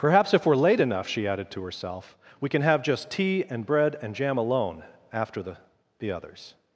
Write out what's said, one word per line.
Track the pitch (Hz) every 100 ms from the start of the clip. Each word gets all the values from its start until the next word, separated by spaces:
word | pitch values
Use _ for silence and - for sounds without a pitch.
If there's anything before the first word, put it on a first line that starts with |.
Perhaps | 143 190 208
if | 185 165
we're |
late | 135 165 226
enough," | 131 95 95
she | - 101
added | 98 95
to | 101
herself, | 92 - 92 92 - _ - -
"we | 139
can | 147
have | 151 151
just | 151 127 -
tea | - 190 190 -
and | 117 101
bread | 151 151 -
and | 107
jam | 104 139
alone, | 131 113 127 98 80 78 - _
after | 113 110 110
the | 92 87 _ _ _ _
the | 110
others." | 87 78 82 - _ _